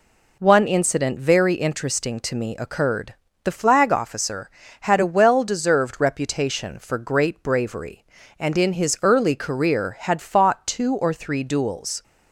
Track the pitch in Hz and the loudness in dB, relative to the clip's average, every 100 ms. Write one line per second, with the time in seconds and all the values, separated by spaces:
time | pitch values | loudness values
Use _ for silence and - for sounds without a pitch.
0 | _ _ _ _ 185 202 202 180 180 156 | _ _ _ _ 6 6 4 0 0 -2
1 | 131 127 135 180 185 180 156 151 139 - | -2 -2 2 4 4 0 -4 -4 -6 -6
2 | 127 113 - 123 113 - 123 - 143 107 | -6 -8 -6 -6 -6 -8 -10 -2 -2 -2
3 | - - _ _ - - 220 269 269 123 | -6 -18 _ _ -8 -2 2 4 4 0
4 | 117 110 - 101 95 _ - - - 196 | -2 -6 -6 -8 -12 _ -20 -10 0 2
5 | 185 180 226 254 220 190 165 151 127 - | 2 4 4 4 0 -2 2 2 0 0
6 | 143 - 143 - 139 - 98 - - 120 | -2 0 -6 -2 -4 -4 -10 -14 -8 -8
7 | 117 135 156 - 139 131 120 90 76 - | -2 0 0 -2 -2 0 -2 -6 -12 -14
8 | _ _ - _ 156 160 185 175 165 - | _ _ -20 _ -2 0 0 0 -2 0
9 | 190 254 202 135 - 131 165 127 95 98 | 2 4 2 -2 -4 -2 0 0 -2 -6
10 | - 165 - 196 190 - - - 247 262 | -4 -4 0 2 2 0 -8 -4 -4 -2
11 | 170 160 - 139 131 143 120 92 - - | -2 -4 -6 -6 -2 -2 -2 -6 -10 -12
12 | _ _ _ | _ _ _